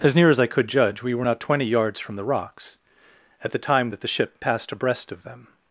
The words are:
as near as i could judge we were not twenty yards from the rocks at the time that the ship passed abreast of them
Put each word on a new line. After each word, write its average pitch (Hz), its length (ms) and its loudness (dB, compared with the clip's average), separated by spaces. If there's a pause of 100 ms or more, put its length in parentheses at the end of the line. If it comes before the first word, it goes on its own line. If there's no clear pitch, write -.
as 143 120 4
near 170 160 8
as 131 80 4
i 123 80 4
could 120 200 0
judge 110 360 0
we 123 100 -2
were 123 120 -4
not 120 180 0
twenty 143 240 -2
yards 110 340 0
from - 160 -10
the 98 80 -8
rocks 107 540 -6 (680)
at - 80 -6
the - 80 -6
time 127 320 0
that 107 120 -10
the 113 60 -8
ship - 340 -4
passed 117 300 -2
abreast 123 400 -4
of 90 120 -14
them 123 240 -18 (240)